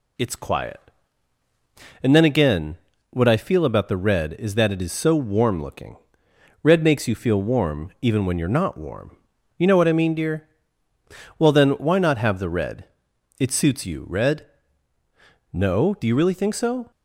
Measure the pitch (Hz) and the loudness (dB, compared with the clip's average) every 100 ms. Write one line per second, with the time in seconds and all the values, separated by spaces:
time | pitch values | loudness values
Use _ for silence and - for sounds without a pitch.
0 | _ - 120 - - 78 62 - _ _ | _ -8 -8 -8 -4 -4 -4 -12 _ _
1 | _ _ _ _ _ _ _ - - - | _ _ _ _ _ _ _ -20 -20 -6
2 | 131 151 160 143 139 90 76 87 _ _ | 4 6 6 4 2 2 -2 -12 _ _
3 | _ 123 120 110 - 185 151 107 - 95 | _ 0 2 2 0 0 2 0 -2 -2
4 | 104 92 78 80 107 104 110 95 90 - | 0 -2 -2 -8 -6 0 0 -2 -6 -2
5 | 160 160 117 101 117 87 69 - - - | 0 0 0 0 0 -2 -6 -12 -18 -20
6 | _ _ _ _ _ _ 143 165 160 143 | _ _ _ _ _ _ 4 4 4 0
7 | - 110 123 101 101 127 85 73 87 _ | -2 -2 0 0 0 -2 -2 -4 -12 _
8 | 123 107 95 87 85 135 190 - 76 50 | -2 0 -2 -2 -2 -2 -4 -8 -14 -14
9 | 50 _ _ _ _ _ 180 190 165 160 | -18 _ _ _ _ _ 2 4 4 2
10 | 165 160 156 156 _ _ _ _ _ _ | 0 -2 -4 -6 _ _ _ _ _ _
11 | _ - - _ 156 147 139 139 139 190 | _ -20 -20 _ 4 6 4 2 0 0
12 | 175 123 120 95 92 87 65 55 - _ | 0 0 -2 -2 -4 -4 -4 -8 -20 _
13 | _ _ _ _ 131 - 151 120 95 71 | _ _ _ _ -4 0 0 0 -8 -10
14 | 69 90 127 156 - _ _ _ _ _ | -6 -2 -2 -4 -10 _ _ _ _ _
15 | _ _ _ _ _ 85 98 90 175 208 | _ _ _ _ _ -2 0 0 0 -2
16 | 113 120 175 180 202 - 233 254 233 _ | -2 0 0 0 -4 -2 -4 -6 -10 _